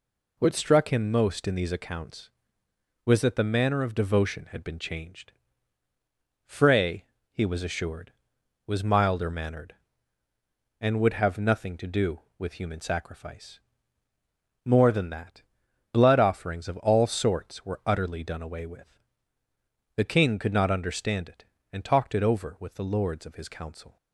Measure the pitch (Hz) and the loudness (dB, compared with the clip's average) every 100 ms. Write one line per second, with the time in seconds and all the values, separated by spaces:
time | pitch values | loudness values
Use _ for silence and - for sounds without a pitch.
0 | _ _ _ _ 160 - - 151 - 127 | _ _ _ _ 0 0 2 2 4 -2
1 | 107 117 107 - - 92 87 87 - 85 | 0 2 0 -2 -6 -2 -2 -4 -6 -10
2 | 80 - - _ _ _ _ _ _ _ | -10 -18 -20 _ _ _ _ _ _ _
3 | - 117 127 - 107 117 131 139 127 110 | 2 4 4 0 0 0 0 0 -2 -2
4 | 101 104 98 - - - 85 85 - 82 | 2 2 2 -4 -12 -12 -10 -10 -8 -10
5 | 82 92 - _ _ _ _ _ _ _ | -10 -18 -20 _ _ _ _ _ _ _
6 | _ _ _ _ _ - 143 123 87 - | _ _ _ _ _ 2 6 6 2 -4
7 | _ _ _ - 104 87 90 - 85 82 | _ _ _ -2 0 0 -4 -4 -6 -6
8 | 87 _ _ _ _ _ - 104 104 101 | -16 _ _ _ _ _ -6 -2 2 4
9 | 98 90 85 85 80 78 - - _ _ | 4 2 -2 -6 -8 -10 -12 -14 _ _
10 | _ _ _ _ _ _ _ _ 110 110 | _ _ _ _ _ _ _ _ -2 2
11 | 113 - 104 95 107 110 - 85 92 98 | 2 4 0 2 0 0 -2 -10 -4 0
12 | 95 78 _ _ 92 - 87 80 - 87 | 0 -2 _ _ -8 -6 -10 -8 -4 -4
13 | - 87 - - - - _ _ _ _ | -4 -16 -16 -18 -20 -20 _ _ _ _
14 | _ _ _ _ _ _ 120 123 123 107 | _ _ _ _ _ _ 2 6 6 4
15 | 87 80 - _ _ _ _ _ _ 117 | -4 -10 -14 _ _ _ _ _ _ 4
16 | 127 135 104 - 90 85 87 90 107 110 | 6 6 4 2 -10 -10 -10 -4 2 4
17 | 117 - 113 87 - - - 90 - 98 | 2 0 0 0 -6 -16 -10 -6 -2 -2
18 | 92 82 82 82 82 85 85 87 - _ | -2 -6 -8 -8 -8 -10 -10 -14 -20 _
19 | _ _ _ _ _ _ _ _ _ - | _ _ _ _ _ _ _ _ _ -4
20 | 104 170 151 104 107 101 95 95 87 - | 0 2 2 0 0 2 2 0 -2 -6
21 | - 101 85 - _ _ _ 98 - 139 | -4 -6 -6 -16 _ _ _ -12 0 0
22 | - 104 104 113 90 - 90 - 95 104 | 2 0 0 0 -6 -12 -14 -10 -4 -2
23 | 95 80 - 82 80 - 80 - - _ | -2 -6 -14 -16 -16 -14 -14 -14 -20 _
24 | _ | _